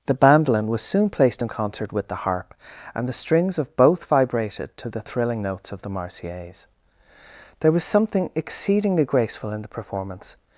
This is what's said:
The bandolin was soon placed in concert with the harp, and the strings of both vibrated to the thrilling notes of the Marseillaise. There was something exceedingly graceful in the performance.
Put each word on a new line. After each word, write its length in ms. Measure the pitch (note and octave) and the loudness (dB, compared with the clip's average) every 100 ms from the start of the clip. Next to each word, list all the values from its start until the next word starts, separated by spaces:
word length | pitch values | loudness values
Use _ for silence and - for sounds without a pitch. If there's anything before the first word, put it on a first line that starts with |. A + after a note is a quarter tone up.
| - | -2
The 60 | |
bandolin 540 | F#3 C#3 D3+ D3+ A2 G#2+ | 6 8 8 6 0 0
was 140 | A2+ | -2
soon 280 | - G3 G#3 | 0 0 0
placed 340 | - C3 - | 2 2 2
in 80 | A#2 | -6
concert 440 | - G#2+ - G#2+ | -4 -6 -4 -4
with 140 | G#2+ - | -6 -6
the 80 | |
harp, 400 | F#2 G2 F#2 - - - - - | -4 -2 -4 -6 -20 -20 -18 -10
and 120 | A2+ B2 | -6 -4
the 60 | |
strings 460 | - - D#3+ F#3 F3 | -2 2 2 2 -2
of 160 | C3+ - | -4 4
both 280 | C3 F3+ | 4 4
vibrated 720 | - C#3 C3 A#2+ G#2+ - C#2 - | 0 2 2 0 -4 -6 -10 -10
to 120 | A#2+ | -8
the 120 | A2 | -8
thrilling 400 | - B2+ A#2+ A2+ | -6 -2 -2 -2
notes 300 | G2 F#2+ - | -4 -6 -10
of 100 | G2 | -10
the 80 | G2+ | -8
Marseillaise. 800 | F#2+ F2+ - F2 F2+ F2 - - _ _ _ _ - - - - _ | -6 -6 -8 -10 -10 -10 -12 -12 _ _ _ _ -20 -20 -20 -20 _
There 120 | D#3 | 2
was 120 | E3+ | 2
something 480 | - G#3 A3 F#3+ F3+ | 2 2 2 0 -2
exceedingly 720 | - - - - G3+ G3+ F3+ | -4 0 2 4 2 2 2
graceful 460 | C#3 C3+ A2+ - G#2+ | 2 2 0 -4 -6
in 100 | G#2+ | -8
the 60 | G2+ | -8
performance. 720 | - G#2 G2 F#2+ F#2 - - _ | -12 -8 -8 -6 -10 -14 -18 _